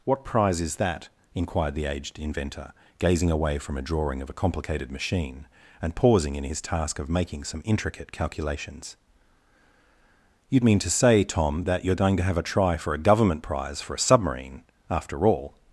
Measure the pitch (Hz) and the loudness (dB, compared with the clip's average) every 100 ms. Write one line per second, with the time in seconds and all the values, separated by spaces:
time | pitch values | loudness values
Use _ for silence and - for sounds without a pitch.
0 | - 131 - 117 101 85 82 - 98 78 | 0 -2 0 2 4 2 -2 -2 -2 -4
1 | - _ _ - 87 92 76 73 73 73 | -12 _ _ -6 -2 -2 -2 -2 -4 -6
2 | 71 - 76 73 71 - - _ _ _ | -10 -10 -8 -6 -8 -10 -16 _ _ _
3 | 90 87 85 78 78 73 - 69 67 80 | 2 4 2 2 0 -2 -4 -8 -4 -2
4 | 76 67 67 - 95 82 - 76 65 71 | -2 -4 -10 -2 -2 -2 -6 -6 -6 -8
5 | - 95 71 65 - _ - _ 85 - | -4 -4 -4 -10 -20 _ -20 _ -8 4
6 | 123 107 73 71 69 78 - 85 78 - | 4 6 2 -4 -6 -8 -4 -4 -4 -6
7 | 73 87 87 73 73 80 110 107 - - | -2 -2 -2 -8 -10 -10 -2 0 -2 -8
8 | 71 - 80 - 76 71 - 73 - - | -16 -6 -6 -4 -6 -6 -10 -14 -16 -18
9 | _ _ _ _ _ _ _ _ _ _ | _ _ _ _ _ _ _ _ _ _
10 | _ _ _ _ _ 131 120 101 87 - | _ _ _ _ _ 4 6 4 2 4
11 | 123 110 95 - 76 76 87 90 90 92 | 6 6 4 0 0 0 -2 0 0 2
12 | 98 95 92 87 - - 92 82 - 76 | 2 2 2 -2 0 2 2 2 -2 0
13 | 85 107 104 76 - 71 69 73 - 67 | 4 6 6 2 -4 -6 -6 -10 -10 -4
14 | - 127 87 64 67 67 _ _ _ 85 | 4 4 4 -6 -10 -16 _ _ _ -4
15 | - 71 101 78 71 _ _ | -4 2 2 2 -4 _ _